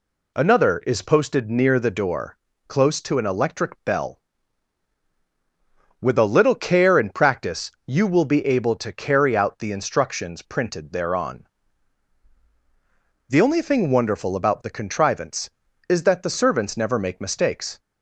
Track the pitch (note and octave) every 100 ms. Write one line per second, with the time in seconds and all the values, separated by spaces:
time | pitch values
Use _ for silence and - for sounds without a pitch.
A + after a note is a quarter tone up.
0 | _ _ _ - E3 A#3 B2 E2 - A#2+
1 | - D#3 D3 C#3+ G#2+ A#2 C3 B2+ A#2 G2
2 | F#2+ D#2 G#1 _ _ _ _ C#3 C#3 D3+
3 | - C#3+ G#2 F#2+ C#3+ - F3 - - F2+
4 | C2 - _ _ _ _ _ _ _ _
5 | _ _ _ _ _ _ _ _ _ _
6 | A#2+ A#2+ G#2+ C3+ A3 G3 - F3+ F#3 E3+
7 | A2 - D3 B2 F#2 E2 - _ - C#3
8 | G#3+ F3 C#3 D3 C#3 B2+ A#2 A2 A2+ -
9 | - C#3 C#3+ G#2+ G2+ _ A2 G2+ - -
10 | B2+ - F2+ E2+ - - A#2 F2 D2 F2
11 | F2 F2+ C#2+ C2 _ _ _ _ _ _
12 | _ _ _ _ _ _ _ _ _ _
13 | _ _ _ C#3+ B3 E4+ - C#4 E3 B2+
14 | A2+ G2+ G2 F#2+ G#2 G2+ G#2+ - G2+ -
15 | D3+ A2+ D#2+ - - _ _ _ - F3
16 | E3+ F3+ F3 - B3+ D3+ G#2 - A2 A#2
17 | F#2 - G2 - E3 F2 - - _ _